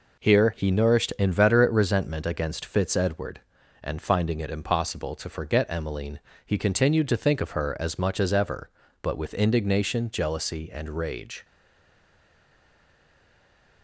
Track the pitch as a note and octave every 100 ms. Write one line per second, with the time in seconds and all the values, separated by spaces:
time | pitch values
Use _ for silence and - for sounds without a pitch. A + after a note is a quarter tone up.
0 | _ _ - G2+ F#2 - G2 F#2+ A2+ A#2
1 | - - G2 F2 G#2+ A#2 A#2+ A2 F#2+ G2
2 | - D#2+ E2+ E2+ D#2+ - - G#2+ F#2 F#2+
3 | F2+ E2 B1+ D2+ _ _ _ _ - D#2
4 | - F#2 E2 D#2 D#2 D#2 - E2 E2 D2+
5 | D#2 D2+ E2+ - D#2 A#2+ - E2+ D2+ D2+
6 | C#2+ D2 _ - _ G#2 G#2 F#2 C3+ D#3+
7 | D3 A#2+ D3 D3 F2 E2 D2 - E2 -
8 | F#2 F#2+ F#2+ G2 G2 - - _ _ _
9 | - C2+ D#2 - G#2+ A#2 G2 G2 G2+ A#2+
10 | A#2 - D#2 D#2+ - E2 D#2 D2+ D#2 D#2
11 | D#2+ B1 G#1+ - - _ _ _ _ _
12 | _ _ _ _ _ _ _ _ _ _
13 | _ _ _ _ _ _ _ _